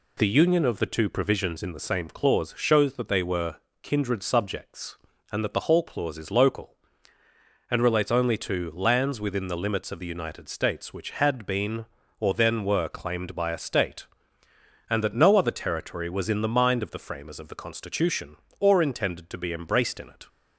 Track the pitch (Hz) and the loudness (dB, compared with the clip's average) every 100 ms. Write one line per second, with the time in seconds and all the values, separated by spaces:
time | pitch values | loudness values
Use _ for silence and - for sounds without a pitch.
0 | _ - 104 120 175 180 139 107 107 - | _ -2 2 4 4 4 2 0 -2 0
1 | 104 - 90 104 92 82 90 78 - 95 | 0 0 0 0 0 -4 -8 -8 -4 -4
2 | 82 - 143 104 80 - - 151 143 - | -4 0 2 2 0 -6 4 4 4 -2
3 | 113 98 87 87 85 80 _ _ - 147 | 0 0 2 0 0 -6 _ _ -2 -2
4 | 123 113 - 123 110 - - - - - | 0 -2 2 0 0 -10 -12 -16 -16 -16
5 | _ _ _ 104 107 101 - 165 165 - | _ _ _ -4 -2 -2 2 2 2 -6
6 | 85 80 80 107 135 - - _ _ _ | -6 -6 -2 4 4 2 -16 _ _ _
7 | _ _ _ _ _ _ _ 120 120 110 | _ _ _ _ _ _ _ 2 4 2
8 | 104 120 123 110 - 92 85 82 101 123 | 2 2 2 0 -2 -4 -4 -2 2 2
9 | 139 120 104 95 92 87 101 98 - 90 | 0 -2 -2 -2 -2 -2 0 -2 -4 -8
10 | 87 85 80 80 80 - 123 80 - 92 | -6 -6 -8 -10 -14 -2 -2 -2 -10 -12
11 | - - 147 131 98 98 104 113 113 _ | -12 0 0 0 -4 -2 -2 -4 -8 _
12 | _ _ 104 92 113 113 98 101 82 - | _ _ 0 4 2 2 2 0 0 -6
13 | 90 90 87 82 82 82 - 151 107 - | -6 -6 -6 -4 -4 -4 0 0 0 -4
14 | - _ _ _ _ _ _ _ _ 113 | -20 _ _ _ _ _ _ _ _ -2
15 | 104 110 170 208 120 - 95 82 - 85 | 0 4 6 6 2 -2 -4 -4 -6 -8
16 | 85 95 92 104 110 120 123 123 107 - | -4 -2 0 0 2 2 2 2 -4 -8
17 | - 76 76 73 76 - 87 - 87 - | -10 -12 -10 -14 -12 -12 -12 -12 -10 -2
18 | 170 - 73 76 _ _ 202 190 151 - | 0 -2 -8 -16 _ _ 4 4 2 0
19 | 98 87 82 90 87 82 85 110 120 - | -4 -4 -10 -6 -4 -4 0 0 0 -6
20 | 64 - - _ _ | -14 -18 -20 _ _